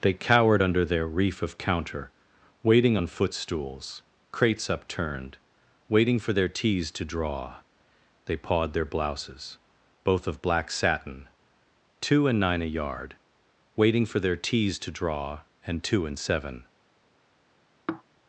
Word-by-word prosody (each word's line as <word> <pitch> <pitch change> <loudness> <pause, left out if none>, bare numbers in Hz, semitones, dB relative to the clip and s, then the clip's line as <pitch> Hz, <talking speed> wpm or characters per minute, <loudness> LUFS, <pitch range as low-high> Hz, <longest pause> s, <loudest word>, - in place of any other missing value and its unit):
They 100 - +4
cowered 110 0 +6
under 90 -1 +3
their 85 -2 0
reef 90 +3 -1
of 85 0 -5
counter, 80 -6 -3 0.5
waiting 115 0 +6
on 90 -5 0
footstools, 70 -5 -4 0.3
crates 115 -4 +1
upturned, 70 -4 -5 0.5
waiting 115 +2 +4
for 110 +1 -2
their 95 -3 +2
teas 90 -6 -1
to 95 - -6
draw. 75 -5 -5 0.7
They - - -2
pawed 80 -3 -1
their 80 -1 0
blouses, 75 -1 -6 0.5
both 95 -1 +1
of - - -5
black 85 -2 0
satin, 70 -1 -1 0.7
two 145 -1 +4
and 115 -5 +3
nine 90 -3 +2
a 80 -1 -4
yard, 70 -5 -6 0.6
waiting 115 +2 +5
for 105 0 -2
their 95 -2 +1
teas 105 -5 0
to - - -7
draw, 75 -3 -5 0.2
and 85 -3 -4
two 100 -8 0
and 70 -2 -8
seven. 65 -3 -3
85 Hz, 135 wpm, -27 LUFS, 75-105 Hz, 0.7 s, cowered